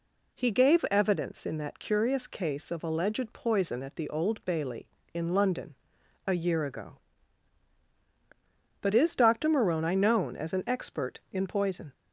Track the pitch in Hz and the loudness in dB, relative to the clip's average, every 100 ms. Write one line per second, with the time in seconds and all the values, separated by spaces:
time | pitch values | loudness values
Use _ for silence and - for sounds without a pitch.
0 | _ _ _ - 247 208 262 330 - 202 | _ _ _ -2 0 4 6 4 4 2
1 | 208 175 127 - 175 156 147 - - 208 | 4 0 -2 -6 -6 -4 -6 -8 -2 0
2 | 233 269 - - 165 143 - 165 165 160 | 2 0 -4 -4 -4 -4 -6 -6 -2 0
3 | 190 214 233 - 233 214 180 123 135 - | 0 -2 -6 -4 0 0 0 -4 -6 -6
4 | 151 156 180 220 - 165 139 120 - _ | -4 -2 -2 -2 -2 -2 -2 -6 -12 _
5 | _ 170 170 185 196 165 - - _ _ | _ -4 0 2 2 0 -6 -16 _ _
6 | _ _ - 180 170 165 143 127 90 135 | _ _ -4 -2 0 0 -2 -6 -12 -16
7 | _ _ _ _ _ _ _ _ _ _ | _ _ _ _ _ _ _ _ _ _
8 | _ _ _ - _ _ _ _ 196 214 | _ _ _ -20 _ _ _ _ 2 4
9 | 320 - 226 233 311 302 196 160 160 190 | 2 4 4 4 2 2 2 2 0 2
10 | 202 226 139 - 160 185 - 247 - - | 2 2 0 -4 -4 -4 -2 -4 -4 -4
11 | 131 - _ 185 190 202 196 185 156 _ | -4 -6 _ -4 -2 0 -2 -4 -12 _
12 | _ | _